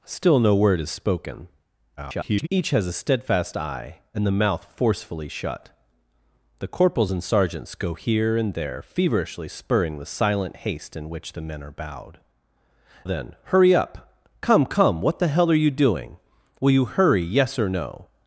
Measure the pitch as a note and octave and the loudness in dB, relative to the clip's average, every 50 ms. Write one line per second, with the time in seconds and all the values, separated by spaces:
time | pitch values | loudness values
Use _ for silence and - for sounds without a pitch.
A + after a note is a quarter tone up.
0 | _ - - - - F#3 D3+ B2+ A2+ G#2+ G2+ G2 G#2 G#2 F#2+ E2+ D#2 D2 - - | _ -14 -14 0 4 4 6 6 6 6 6 6 6 4 4 2 0 -6 -8 -4
1 | _ G#2 F#2 E2+ - - A#1+ G#1+ F2 F2 _ _ _ _ _ _ _ _ _ - | _ -2 -2 -2 -4 -10 -12 -12 -14 -18 _ _ _ _ _ _ _ _ _ -14
2 | C#2+ - - - - - - G2+ C#3 - G3 F#3 - - D3 A2+ F#2 F2+ F2 - | -14 -8 -8 -8 -2 0 0 0 0 0 -2 -2 0 0 0 0 0 -2 -6 -6
3 | - - C3 A#2+ - - G#2+ F2+ F2 - - F#2 D#2 D2+ C#2 A#1+ A#1 C2 E2+ _ | -2 -2 -2 -2 0 0 0 0 0 -2 -6 -6 -6 -6 -6 -8 -10 -12 -16 _
4 | _ _ _ A2 G#2 G2+ G2 G2 G#2 G#2 F2+ E2 - _ _ - C3 A2+ G#2 - | _ _ _ -2 0 0 2 2 2 0 0 -2 -6 _ _ 0 2 2 2 0
5 | - - F2 D#2+ D#2 C#2+ - - - D#2+ A#1+ - - - _ _ _ _ _ _ | -4 -10 -8 -8 -8 -8 -8 -8 -6 -6 -8 -8 -12 -20 _ _ _ _ _ _
6 | _ _ _ _ _ _ _ _ _ _ _ _ G2 F#2 - - F3+ F3+ F3+ C3+ | _ _ _ _ _ _ _ _ _ _ _ _ -10 -10 0 2 0 2 2 0
7 | A2 F2+ F#2+ F2+ - - A#2 G#2 F#2+ F2 E2+ D#2 A1+ - - _ - F2 E2 - | 0 0 0 -4 -2 0 2 2 2 0 -2 -8 -12 -14 -8 _ -4 -4 -4 -4
8 | - A#2 A2 A2 A2 A2+ A2 A2+ A2+ G#2 F2 E2+ D2+ C#2+ B1+ C2+ - _ _ - | -2 -2 0 0 0 0 0 0 -2 -2 -4 -4 -6 -6 -8 -10 -14 _ _ -2
9 | F#3 D#3+ A#2+ G2 E2 - - - D#2+ D2+ - - - _ B2+ G#2+ F2 D#2+ D2+ D2 | 0 2 0 0 -2 -4 -8 -10 -10 -10 -10 -16 -4 _ 0 0 2 0 -4 -8
10 | C#2+ - - - A2+ G#2 G#2 G2+ F#2+ E2+ - - - G#2 E2 D2+ - - - D#2+ | -10 -12 -2 0 0 0 2 0 -2 -4 -8 -8 -6 -6 -6 -6 -10 -12 -10 -10
11 | D2+ D#2 E2 D#2+ - - - E2 D#2+ D#2+ D#2 D2 C#2+ D2 C#2+ - D#2 D2+ C#2+ C2 | -8 -8 -8 -10 -10 -10 -10 -10 -8 -8 -8 -10 -10 -12 -10 -10 -10 -10 -10 -14
12 | G#1 - F2 - _ _ _ _ _ _ _ _ _ _ _ _ _ _ - - | -14 -16 -20 -20 _ _ _ _ _ _ _ _ _ _ _ _ _ _ -20 -16
13 | _ F2+ F#2 D2+ B1 - - _ _ - - F#3+ F#3 F3+ F#3 C#3+ - - - - | _ -6 -6 -6 -6 -10 -16 _ _ 0 4 6 6 6 6 4 2 -2 -8 -20
14 | - _ _ _ _ _ _ _ - - A#3 F#3+ C3+ - - G#3 F#3+ B2+ F2 D#2+ | -20 _ _ _ _ _ _ _ 2 4 4 4 4 2 2 2 2 2 2 0
15 | F2+ C#3 D#3 - F3+ D#3+ C#3+ F3 F3 E3 E3 D#3 D3+ D3 C3+ B2+ D3 A#2+ F2+ C#2 | -2 -2 0 0 -2 0 2 2 2 4 4 4 2 2 2 2 2 2 2 0
16 | A#1+ A#1+ - _ _ _ _ _ _ _ _ _ C3 C#3 C3+ C3+ B2+ A2 - - | -4 -10 -16 _ _ _ _ _ _ _ _ _ 2 4 4 4 2 0 2 2
17 | F#3+ E3 A#2 F#2 E2+ E2+ G2 C3+ C3 A#2+ - - A2 F#2+ F#2+ F2+ D2+ A#1+ - - | 4 4 4 2 0 0 2 0 0 0 0 -2 0 0 0 -2 -4 -6 -10 -14
18 | - _ _ _ _ | -18 _ _ _ _